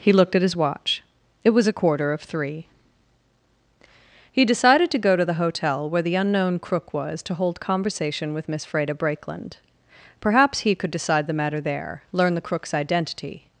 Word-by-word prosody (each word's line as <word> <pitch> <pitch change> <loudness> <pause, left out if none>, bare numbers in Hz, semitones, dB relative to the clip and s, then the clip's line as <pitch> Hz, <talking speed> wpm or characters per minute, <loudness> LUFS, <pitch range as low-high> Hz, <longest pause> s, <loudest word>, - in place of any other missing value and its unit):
He 205 - +6
looked 190 -1 +5
at 190 - +5
his 185 -1 +1
watch; 155 -4 -1 0.4
it 230 - +8
was 235 -1 +4
a - - +5
quarter 150 -7 +1
of 150 +1 -4
three. 155 0 -6 1.7
He 265 0 +5
decided 255 +7 +6
to 290 - 0
go 200 -6 +4
to 180 - +2
the 175 -1 -1
hotel 160 -4 -1
where 170 +3 0
the 170 +1 -2
unknown 190 -2 +1
crook 175 0 -5
was 150 +2 -5
to 185 - -6
hold 180 0 -2
conversation 180 -6 -3
with 155 +1 -7
Miss 155 -1 -5
Freda 150 -2 -2
Brakeland. 150 0 -6 0.6
Perhaps 265 +6 +4
he 210 - +3
could 185 -1 -5
decide 155 -2 0
the 165 - -3
matter 150 0 -2
there, 145 -1 -6
learn 180 -1 +2
the 170 - -3
crook's 170 -1 -6
identity. 155 +2 -3
170 Hz, 180 wpm, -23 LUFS, 155-190 Hz, 1.7 s, it